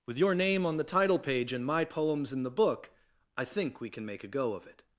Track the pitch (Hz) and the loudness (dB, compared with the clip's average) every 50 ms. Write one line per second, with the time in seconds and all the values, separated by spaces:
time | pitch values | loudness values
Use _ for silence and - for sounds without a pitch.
0 | _ - 117 131 180 196 180 180 185 190 196 190 180 165 156 156 147 - 175 185 | _ -8 0 2 2 4 4 2 2 2 2 2 2 0 0 0 -2 2 4 4
1 | 196 190 185 160 - 143 131 123 123 120 127 123 123 139 156 165 165 160 - 160 | 4 6 4 2 2 0 0 0 0 0 -2 -2 -2 0 0 0 0 0 -2 -2
2 | 156 156 151 147 143 120 135 131 127 127 127 208 220 175 120 - - - _ _ | 0 0 0 0 -2 -2 -4 -4 -4 -2 2 4 4 4 4 -2 -8 -20 _ _
3 | _ _ _ _ _ _ _ - 131 - - 208 185 135 - - 123 107 - 117 | _ _ _ _ _ _ _ -6 -6 -2 -2 -2 -2 -2 -4 -6 -10 -10 -8 -8
4 | 110 107 101 95 - 98 117 135 131 117 104 90 - - - - _ _ _ | -8 -8 -8 -10 -12 -6 -4 -2 -2 -2 -2 -4 -10 -16 -20 -20 _ _ _